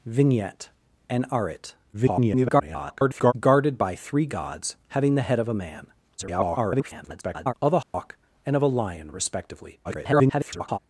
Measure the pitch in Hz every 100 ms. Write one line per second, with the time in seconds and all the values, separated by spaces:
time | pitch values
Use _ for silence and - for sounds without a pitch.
0 | - 117 143 120 98 - - _ _ _
1 | - 123 127 127 92 76 - _ _ 104
2 | 123 101 113 127 127 143 - 78 143 -
3 | 135 - 123 120 131 139 143 127 95 87
4 | - 143 151 92 71 76 - - _ 139
5 | 143 139 127 120 113 110 85 78 - _
6 | _ - 95 90 92 87 107 82 - -
7 | - 85 92 82 123 120 143 165 - 90
8 | - - _ _ - 139 143 123 104 82
9 | 78 - - 95 - 82 - - - -
10 | - 143 135 147 - - - 110